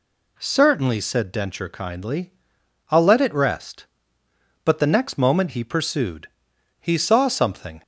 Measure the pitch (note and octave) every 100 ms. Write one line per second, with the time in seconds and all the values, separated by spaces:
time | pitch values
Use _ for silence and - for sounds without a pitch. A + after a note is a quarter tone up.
0 | _ _ _ _ - - D4+ G#3 C3 A2
1 | - B2 F#2+ G#2+ G2 - F2+ - F#2 F2
2 | G#2 D3+ F3+ _ _ _ _ _ _ D#3+
3 | E3+ A#3+ C4+ C#3+ C3+ D#2+ - - - _
4 | _ _ _ _ _ _ - D3+ D3 G#3
5 | C4 - B2+ E3 F#3 A#2+ A2+ E3 - D3+
6 | G#2+ D#2 - _ _ _ _ _ - E3+
7 | - A#3 C4+ - A#2 - E2+ D#2+